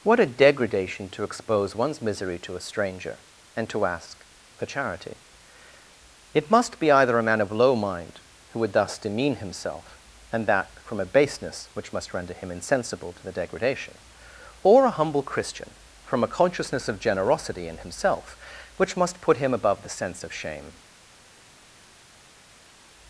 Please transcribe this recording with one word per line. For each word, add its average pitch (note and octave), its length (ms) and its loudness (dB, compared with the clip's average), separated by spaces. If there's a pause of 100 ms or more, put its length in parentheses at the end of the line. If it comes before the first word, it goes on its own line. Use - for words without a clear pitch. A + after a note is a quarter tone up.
What A#3 160 6
a A3 60 8
degradation A#2 840 4
to G#2+ 140 -6
expose G2+ 520 -2
one's C3+ 260 -2
misery F#2+ 380 -4
to F#2 160 -10
a F2+ 60 -10
stranger, F#2 580 -6 (360)
and A2+ 140 -4
to G#2 160 0
ask - 400 -6 (320)
for - 80 -6
charity: A#2 520 -8 (1160)
it D3 160 2
must A#3 300 4
be D#3 120 4
either B2+ 280 6
a A2+ 40 2
man A2 160 4
of G2+ 120 0
low B2 240 4
mind F#2+ 460 -6 (280)
who A#2+ 100 -8
would A2 140 -2
thus G#2 240 2
demean A#2 380 -2
himself, F2+ 640 -12 (320)
and A2+ 160 -2
that G2 240 2 (120)
from A2 160 -8
a G2 60 -2
baseness A#2 680 0
which - 180 -10
must G2 220 -8
render F2+ 180 -8
him F#2 160 -12
insensible F2+ 640 -4
to - 100 -20
the G2 80 -10
degradation, G2 600 -6 (720)
or B3 220 8
a A#3 120 0
humble D3+ 240 2
Christian, - 480 -6 (340)
from A#2+ 200 0
a G#2+ 100 -2
consciousness E3+ 560 0
of G#2+ 80 -4
generosity G2 720 0
in D#2+ 100 -12
himself, - 580 -4 (420)
which F#3+ 200 0
must F3+ 240 -2
put D#3 160 4
him C3+ 160 0
above G2+ 300 2
the G#2+ 60 -14
sense - 340 -8
of E2+ 100 -12
shame. D2+ 400 -10 (2250)